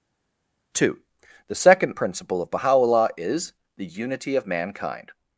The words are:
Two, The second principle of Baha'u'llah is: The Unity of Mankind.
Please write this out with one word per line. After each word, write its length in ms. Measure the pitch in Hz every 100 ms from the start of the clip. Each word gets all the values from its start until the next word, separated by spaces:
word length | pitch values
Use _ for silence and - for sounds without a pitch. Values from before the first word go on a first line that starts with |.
| _ _ _ _ _ _ _
Two, 300 | - 120 - _ _ _ - _
The 60 |
second 440 | - 180 185 151 -
principle 440 | 110 87 90 92
of 120 | 85
Baha'u'llah 580 | 87 131 135 120 117 110 -
is: 380 | 87 156 - _ _ -
The 100 | 92
Unity 500 | 87 123 131 - 135
of 100 | 101
Mankind. 680 | 87 90 101 82 60 - - _